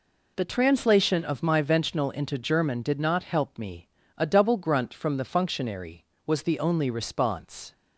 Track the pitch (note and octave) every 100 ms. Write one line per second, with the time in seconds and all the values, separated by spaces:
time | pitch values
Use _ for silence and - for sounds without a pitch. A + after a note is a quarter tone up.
0 | _ _ _ - F3+ - C4 C#4 A#3 G#3
1 | - F3 D3+ C#3 E3 D#3 C#3+ D#3+ D#3+ D#3+
2 | C#3 - C#3+ C3+ - D#3+ D#3+ A#2+ A#2 C#3+
3 | D#3 F3 - E3 C3+ - G#2 E2+ _ _
4 | _ - D#3+ G3 G#3 A3+ E3 C#3 A#2+ -
5 | D#3+ C3+ B2+ F3 F#3 - B2 G2 F2 E2+
6 | _ _ - D#3 - C#3 D#3 E3+ C3+ A2+
7 | - - B2 F2 - - - _ _